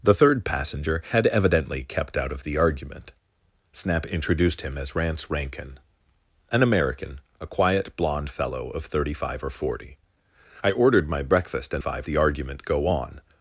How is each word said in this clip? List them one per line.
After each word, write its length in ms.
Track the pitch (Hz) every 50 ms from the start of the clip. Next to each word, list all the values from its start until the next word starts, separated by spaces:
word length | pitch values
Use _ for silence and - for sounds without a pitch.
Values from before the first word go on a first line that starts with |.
| -
The 100 | 104 101
third 300 | - 151 143 143 123 -
passenger 600 | - 76 69 73 - - 71 73 78 80 82 - -
had 160 | - 113 113
evidently 560 | - - 104 95 90 85 80 71 62 67 67 64
kept 340 | - - 80 73 - -
out 140 | - 67 67
of 120 | 71 69 -
the 140 | 78 71
argument. 540 | 76 82 82 73 67 67 67 - - - - _ _ _ _ _ _ _ _ _ _ _ _
Snap 340 | _ - - 95 85 80 -
introduced 560 | 73 - 82 - - 87 78 87 87 - -
him 160 | - 73 69
as 180 | 69 67 - -
Rance 340 | 82 82 82 80 82 - -
Rankin. 500 | 78 76 71 67 - - 65 67 67 - _ _ _ _ _ _ _ _ _ _ _ _ _ _
An 120 | - 120 131
American 560 | 120 110 90 73 65 64 - - - 65 64 _ _ _ _
a 60 | 78
quiet, 480 | - - - 95 92 95 98 - - -
blond 340 | - 85 78 73 73 73 69
fellow 400 | - - 69 62 65 64 62 62
of 160 | - 80 78
thirty 280 | - - 76 - 76 73
five 300 | - - - - - -
or 60 | 67
forty. 480 | - - 76 67 58 - - - - _ _ _ _ _ _ _ _ _ _ _ - - -
I 80 | 101
ordered 380 | 98 120 127 135 120 98 76 76
my 140 | 76 71 69
breakfast 500 | 67 90 90 90 - - 64 - - -
and 100 |
five 300 | 69 - - 62 64 65
the 140 | - -
argument 480 | 76 78 76 69 71 69 65 69 69 -
go 220 | - 78 73 73
on. 340 | 87 87 71 60 - - - _ _ - _